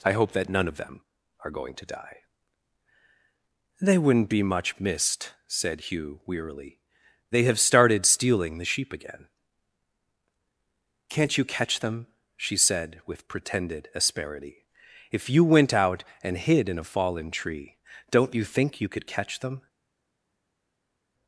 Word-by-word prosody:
I 95 - +3
hope 110 -2 +1
that 95 -1 -3
none 95 -2 0
of 80 -3 -7
them - - -13 0.4
are - - -9
going - - -10
to - - -15
die." - - -14 1.6
"They 195 0 +5
wouldn't 125 - +3
be 105 -2 +1
much 95 -2 -2
missed," - - -1
said 80 0 -4
Hugh 75 -4 -9
wearily. 80 -3 -10 0.5
"They 120 0 +3
have 120 -3 +2
started 115 -6 +6
stealing 90 -10 +4
the 85 - -3
sheep 135 -2 -4
again." - - -15 1.8
"Can't 150 -1 0
you 135 - +2
catch 120 -2 -2
them?" 115 +1 -6 0.3
she - - -4
said, 80 0 +3
with - - -13
pretended 85 -5 -7
asperity. 75 -1 -2 0.5
"If - - -5
you 160 +6 +6
went 155 -5 +6
out 90 -1 +1 0.2
and 90 -2 -5
hid 155 - +2
in 85 -3 -5
a 80 - -13
fallen 90 -4 -3
tree, 75 -3 -8 0.3
don't 125 +1 +3
you 115 -3 -2
think 135 +7 -2
you 105 - -3
could - - -10
catch - - -6
them?" 130 0 -9
100 Hz, 145 wpm, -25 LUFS, 85-125 Hz, 1.8 s, started